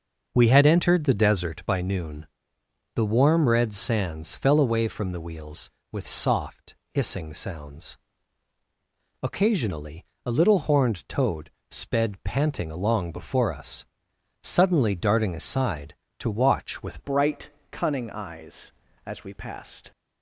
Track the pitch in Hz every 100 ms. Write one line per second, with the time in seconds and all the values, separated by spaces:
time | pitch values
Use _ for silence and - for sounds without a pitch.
0 | _ _ _ 123 117 135 143 170 175 175
1 | 147 104 107 101 82 80 - 92 92 95
2 | 80 76 76 _ _ _ _ _ _ -
3 | 107 113 143 165 135 117 117 104 - 110
4 | 92 78 80 - 135 151 127 113 113 -
5 | 95 90 82 80 76 78 - _ _ 107
6 | - - 139 107 78 - - _ _ 139
7 | - - 80 76 - 82 73 73 - -
8 | _ _ _ _ _ _ _ _ _ _
9 | _ _ - - 208 196 113 78 76 78
10 | _ _ 123 120 185 196 - 147 123 104
11 | - - 123 78 - _ _ - - 120
12 | 113 98 - 135 151 - 82 80 101 113
13 | 85 80 - 131 107 71 - - - _
14 | _ _ _ _ - - 185 170 113 92
15 | 107 110 104 85 - 131 127 76 76 -
16 | _ _ 120 104 131 95 - - 98 -
17 | - 139 147 147 - _ _ - 160 139
18 | 117 104 92 82 80 - - _ _ _
19 | - 107 98 101 117 60 - - - _
20 | _ _